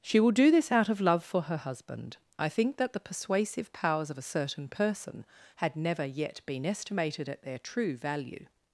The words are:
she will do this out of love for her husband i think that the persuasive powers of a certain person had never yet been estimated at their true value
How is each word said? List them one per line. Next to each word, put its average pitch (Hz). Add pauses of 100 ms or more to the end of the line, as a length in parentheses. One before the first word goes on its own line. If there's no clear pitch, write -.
she -
will 226
do 262
this 320
out 226
of 208
love 175
for 180
her 165
husband 123 (220)
i 151
think 226
that 254
the 202
persuasive -
powers 156
of 139
a 131
certain 143
person - (300)
had 160
never 160
yet 139
been 135
estimated 160
at 139
their 131
true 190
value 143 (280)